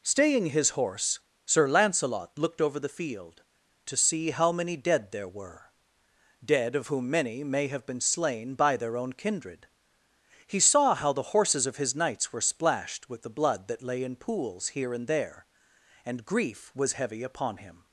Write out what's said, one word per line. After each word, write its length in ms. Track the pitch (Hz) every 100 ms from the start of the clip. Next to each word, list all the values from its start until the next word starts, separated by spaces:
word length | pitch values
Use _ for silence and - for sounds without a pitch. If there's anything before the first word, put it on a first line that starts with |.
Staying 440 | - - 302 269 170
his 240 | 151 139
horse, 480 | - 110 98 - - _ _
Sir 240 | - 165 139
Lancelot 640 | 160 208 175 139 107 85
looked 240 | - 165 -
over 200 | 151 139
the 180 | 135 -
field, 460 | 165 104 85 - _ _ _ _ -
to 100 | -
see 360 | - 165 160
how 200 | 143 170
many 240 | 175 175 165
dead 360 | 131 156 101
there 180 | 104 95
were 400 | 98 92 - - _ _ _ _ _ _ _ 120
dead 300 | 143 120 139
of 120 | 123
whom 220 | 139 123
many 320 | 160 127 117
may 260 | 147 139 139
have 180 | 139 -
been 160 | 127
slain 520 | - - 160 113 120
by 220 | 131 147 127
their 220 | 117 120
own 160 | 127
kindred. 520 | - 208 196 98 85 - _ _ _ _ _ _ - _
He 140 | 196
saw 340 | - 285 277
how 200 | 170 147
the 180 | 135 123
horses 340 | 208 202 143 127
of 120 | 127
his 180 | 135 139
knights 380 | 165 104 -
were 80 | 120
splashed 680 | - - 160 117 - - -
with 120 | 120
the 80 | 117
blood 400 | 110 151 104 98
that 120 | 117
lay 220 | 127 127
in 140 | 131 127
pools 500 | - 202 123 90 -
here 240 | 143 127
and 160 | 120 120
there, 380 | 156 95 73 _ _ _ _ _ _
and 220 | 123 123 113
grief 440 | 214 156 104 - 127
was 240 | 131 -
heavy 240 | 123 110
upon 340 | 127 - 131 101
him. 220 | 98 85 _